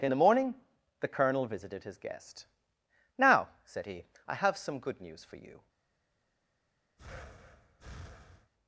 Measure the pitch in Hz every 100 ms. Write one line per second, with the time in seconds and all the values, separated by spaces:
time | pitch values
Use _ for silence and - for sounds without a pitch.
0 | 135 135 180 247 269 - _ _ _ _
1 | 139 - 131 135 123 101 98 98 104 90
2 | - - - - - _ _ _ _ _
3 | _ - 262 160 82 _ - 98 95 90
4 | - - - - 196 190 - 139 135 104
5 | 87 80 - - - - _ _ _ _
6 | _ _ _ _ _ _ _ _ _ _
7 | - - - - - - _ _ - -
8 | - - - - _ _